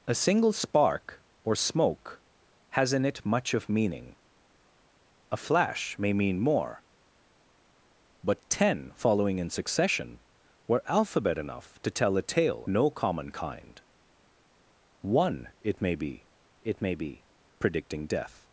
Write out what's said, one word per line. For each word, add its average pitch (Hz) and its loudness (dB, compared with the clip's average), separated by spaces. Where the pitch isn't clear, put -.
A 123 2
single 214 4
spark, - 0
or 110 2
smoke, - -2
has 131 2
in 135 2
it 143 -4
much 117 0
of 113 -2
meaning. 87 -2
A - -2
flash - 0
may 101 0
mean 98 0
more; 104 -2
but 98 -2
ten 90 2
following 101 2
in 85 -4
succession - -2
were 117 2
alphabet 143 2
enough - -10
to 110 -2
tell 98 2
a 92 2
tale 117 0
no 113 4
common 82 -2
kind - -10
one, 104 0
it 104 -2
may 87 0
be 73 -8
it 107 -4
may 92 -2
be, 76 -8
predicting 80 -2
death. 78 -6